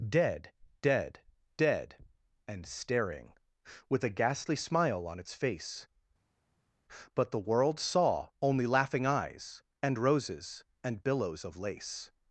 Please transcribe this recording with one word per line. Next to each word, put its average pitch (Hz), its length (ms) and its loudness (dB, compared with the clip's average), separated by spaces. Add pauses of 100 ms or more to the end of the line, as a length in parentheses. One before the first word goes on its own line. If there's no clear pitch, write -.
Dead, 101 420 0 (300)
dead, 120 380 0 (380)
dead, 120 460 0 (440)
and 92 180 -8
staring, 90 720 -2 (540)
With 131 160 2
a 120 40 0
ghastly 123 460 0
smile 127 540 0
on 85 100 -8
its - 160 -14
face; - 540 -6 (1300)
But 127 160 0
the 117 80 -2
world 120 400 2
saw 131 500 2 (140)
only 135 240 4
laughing 131 400 2
eyes 95 560 -4 (180)
And 135 180 0
roses, 120 680 0 (180)
and 113 220 -4
billows 117 400 0
of 85 120 -10
lace. - 540 -8 (200)